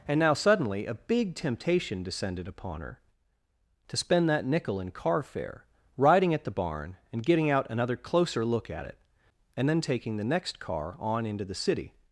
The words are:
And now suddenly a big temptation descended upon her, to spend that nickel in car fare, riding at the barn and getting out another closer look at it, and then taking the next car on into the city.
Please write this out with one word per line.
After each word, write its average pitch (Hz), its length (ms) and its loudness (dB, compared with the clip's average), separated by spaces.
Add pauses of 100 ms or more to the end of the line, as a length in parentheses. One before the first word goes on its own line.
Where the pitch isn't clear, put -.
And 147 120 2
now 160 140 6
suddenly 135 540 2
a 117 80 -4
big 226 420 -2
temptation 135 680 -2
descended 90 440 -6
upon 87 340 -10
her, 64 200 -12 (840)
to - 100 -6
spend 170 320 4
that 147 160 0
nickel 127 340 0
in 90 120 -6
car 165 300 0
fare, - 440 -10 (320)
riding 170 360 6
at 147 120 -2
the 107 60 -4
barn 85 480 -4 (140)
and 117 140 -4
getting 160 240 6
out 135 200 2
another 120 280 -2
closer 170 480 0
look 117 240 0
at 80 160 -8
it, - 140 -14 (560)
and 123 120 0
then 160 140 2
taking 113 360 -4
the 104 60 -2
next 151 360 -2
car 82 400 -6
on 113 260 -2
into 107 180 -4
the 92 120 -6
city. 113 400 -2 (160)